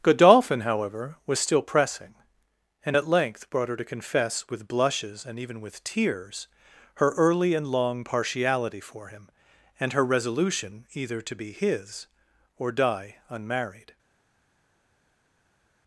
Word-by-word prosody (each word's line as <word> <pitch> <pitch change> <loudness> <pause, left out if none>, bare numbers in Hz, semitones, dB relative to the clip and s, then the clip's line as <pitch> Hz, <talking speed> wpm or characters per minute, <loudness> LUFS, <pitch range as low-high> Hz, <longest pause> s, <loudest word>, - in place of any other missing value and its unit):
Godolphin, 175 - +9
however, 110 +5 -4
was 135 -2 +1
still - - +3
pressing; - - 0 0.7
and 145 -1 +2
at 145 +2 +3
length 160 -10 +1
brought 125 - -1
her 120 - -4
to 120 - -6
confess, 115 0 -3
with 110 -4 -10
blushes, 120 -4 -1
and 120 -1 -11
even 125 -3 -10
with 105 -1 -14
tears, 105 - -3 0.5
her 140 0 +3
early 170 +1 +4
and 155 -2 -1
long 125 -2 -1
partiality 125 -2 -1
for 105 +1 -16
him, 105 -2 -20 0.5
and 130 -1 -1
her 135 0 +3
resolution 120 - -1
either 120 -5 -6
to - - -8
be 110 -2 -11
his, 105 - -4 0.5
or 125 -1 -4
die 115 -5 -1
unmarried. 115 -2 -6
120 Hz, 130 wpm, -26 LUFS, 110-140 Hz, 0.7 s, Godolphin